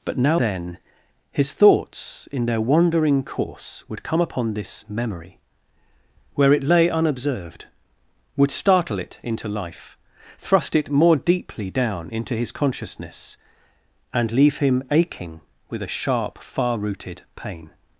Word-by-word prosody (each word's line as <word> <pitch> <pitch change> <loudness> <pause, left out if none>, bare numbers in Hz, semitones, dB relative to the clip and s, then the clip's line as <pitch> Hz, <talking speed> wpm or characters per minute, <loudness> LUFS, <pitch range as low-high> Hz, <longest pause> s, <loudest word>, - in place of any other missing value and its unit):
But - - -5
now 145 +6 +3
then 90 - -2 0.5
his 140 0 0
thoughts 205 0 +3
in 130 -4 -2
their 115 -2 0
wandering 155 +1 +3
course - - -7
would - - -9
come 160 +2 0
upon 125 -10 -2
this 105 0 -8
memory 105 -6 -6 1.0
where 140 0 +6
it 145 - +2
lay 170 +3 +5
unobserved, 140 - -2 0.7
would 140 0 +5
startle 180 - +3
it 90 - -8
into 115 -2 -5
life, 105 -5 -8 0.4
thrust 175 -5 +2
it 150 - -1
more 160 +3 +6
deeply 140 - -1
down 100 -7 -2
into 115 +2 -4
his 120 +1 -2
consciousness, 140 -3 -4 0.8
and 115 -2 0
leave 140 +4 +4
him 130 -3 +2
aching 90 - 0 0.3
with - - -5
a - - -6
sharp, - - -2
far 120 -2 -2
rooted 95 -4 -6
pain. 80 -1 -10
125 Hz, 135 wpm, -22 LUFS, 105-150 Hz, 1.0 s, where